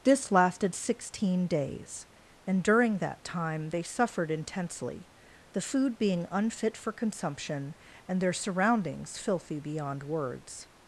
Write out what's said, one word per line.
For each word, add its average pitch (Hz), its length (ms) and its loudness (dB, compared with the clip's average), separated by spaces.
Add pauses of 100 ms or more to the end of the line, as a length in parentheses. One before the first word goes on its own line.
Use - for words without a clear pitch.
This 269 280 6
lasted 180 440 4
sixteen 180 720 0
days, 147 600 -2 (420)
and 190 160 2
during 220 360 4
that 147 260 -4
time 156 460 -4
they 170 120 -2
suffered 180 480 0
intensely, 156 800 -6 (420)
the - 80 -2
food 262 400 0
being 185 320 2
unfit 214 460 0
for - 160 -6
consumption 151 840 -4 (320)
and 185 140 0
their 180 100 4
surroundings 175 840 0
filthy 170 420 -2
beyond 143 440 -6
words. 139 680 -6 (180)